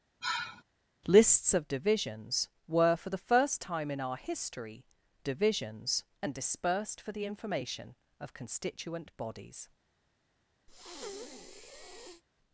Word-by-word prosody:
Lists 210 +4 +9
of 170 -5 0
divisions 130 - -1 0.2
were, 165 +1 +4
for 190 +3 -11
the 190 - -4
first 250 +8 +3
time 160 -5 -5
in 140 -1 -5
our 130 0 -4
history, 125 - -8 0.4
divisions 130 - -1 0.2
and 145 - -3
dispersed 180 +9 -2
for 210 - -10
the 210 0 -6
information 200 - -6 0.3
of - - -13
constituent 165 -2 -8
bodies. 110 -1 -11
165 Hz, 95 wpm, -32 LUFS, 130-205 Hz, 0.4 s, Lists